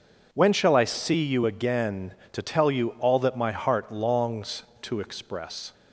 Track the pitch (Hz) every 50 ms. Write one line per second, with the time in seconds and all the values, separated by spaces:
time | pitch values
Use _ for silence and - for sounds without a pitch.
0 | _ _ _ _ _ _ _ 139 175 202 202 - - 180 147 127 117 - - -
1 | - - 170 170 151 143 131 123 120 113 104 95 120 120 123 120 117 107 98 95
2 | 92 90 - _ - - - - - - - 165 151 147 139 127 117 113 - -
3 | - 123 127 131 127 131 123 123 117 113 104 95 - 135 123 104 - - 113 107
4 | 110 117 120 120 120 117 117 110 98 - - - - _ _ _ - - 127 107
5 | 95 - - - - _ 101 87 80 - - - - - _ _ _ _